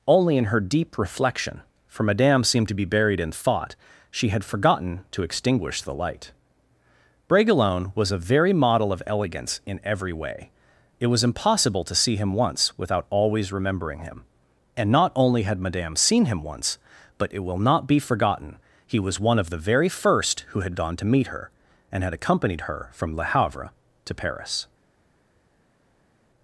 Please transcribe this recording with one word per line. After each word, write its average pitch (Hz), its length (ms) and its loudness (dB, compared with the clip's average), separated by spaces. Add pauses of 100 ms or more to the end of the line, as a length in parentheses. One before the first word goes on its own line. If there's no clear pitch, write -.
Only 170 300 6
in 123 80 4
her 110 140 2
deep 135 380 0
reflection, - 640 -2 (260)
for - 140 -8
Madame 123 420 4
seemed 113 260 2
to 110 40 -4
be 98 140 -2
buried 104 340 2
in 78 120 -2
thought, - 440 -2 (340)
she - 200 -2
had 107 140 -2
forgotten 98 580 0 (100)
to 98 100 -4
extinguish 87 600 -2
the 69 120 -8
light. 80 380 -8 (960)
Bragelonne 113 680 4
was 104 160 2
a 98 80 0
very 143 360 4
model 117 380 4
of 90 140 -4
elegance 90 600 -4
in 98 180 -8
every 95 300 -4
way; 76 380 -10 (480)
it 123 80 0
was 120 140 2
impossible 120 600 0
to - 100 -8
see 110 220 0
him 101 160 0
once 98 460 -2
without 90 320 -2
always 104 420 0
remembering 95 460 -4
him; - 260 -16 (520)
and 107 160 2
not 160 240 4
only 123 260 4
had 101 160 -2
Madame 87 380 -4
seen 226 300 4
him 90 180 -2
once, - 340 -6 (400)
but - 140 -2
it 101 80 -6
will 90 180 -4
not 131 300 2
be 147 100 4
forgotten 101 600 -2 (280)
he 113 140 0
was 92 180 -2
one 110 220 2
of 85 100 -4
the 82 140 -8
very 127 240 2
first - 640 0
who 107 100 -2
had 90 160 -4
gone 85 220 -4
to - 60 -4
meet 120 220 4
her, - 240 -12 (400)
and 95 140 -2
had 90 100 -4
accompanied 110 480 0
her - 300 -8
from 80 240 -4
Le 80 80 -4
Havre 76 480 -2 (320)
to - 100 -10
Paris. - 540 -8 (1800)